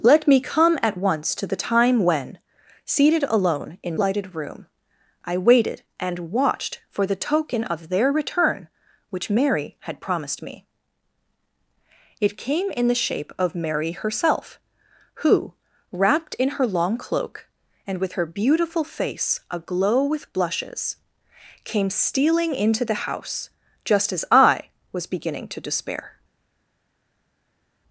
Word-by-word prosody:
Let 300 +7 +7
me 275 -2 +8
come 320 +4 +3
at 220 -4 +1
once 180 -5 0
to 195 - -5
the 195 - -2
time 235 +1 +3
when, 160 -7 0 0.5
seated 310 +2 +4
alone 180 -6 0
in 170 -2 -4
lighted 195 -2 -1
room, 155 -2 -8 0.6
I 175 +1 -2
waited 235 +4 +5 0.2
and 175 -2 -5
watched 260 +6 0
for 200 -1 -1
the 195 - 0
token 290 - -1
of 170 -4 -6
their 225 +10 +2
return 310 +4 0 0.4
which 185 +1 -5
Mary 265 +6 +1
had - - -9
promised - - -3
me. - - -12 1.6
It 205 0 +1
came 325 - -2
in 240 -1 +1
the 245 -1 +2
shape 150 - -3
of 180 -2 0
Mary 160 -1 -2
herself, 215 - -1 0.6
who, - - +3 0.4
wrapped 280 - +1
in 260 +1 +1
her 275 -2 0
long 185 +3 0
cloak, - - -5 0.4
and 190 -2 -4
with 190 -1 -3
her 175 -2 -1
beautiful 315 - +1
face 320 - -2
aglow 185 +8 0
with 295 +1 -3
blushes, - - -2 0.7
came 200 -3 0
stealing 315 - +2
into 225 +1 +1
the 220 -2 -2
house - - -5 0.3
just 205 -2 +2
as 175 - -1
I 265 +2 +7 0.2
was - - -4
beginning - - -5
to - - -9
despair. - - -5
215 Hz, 135 wpm, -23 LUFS, 180-275 Hz, 1.6 s, me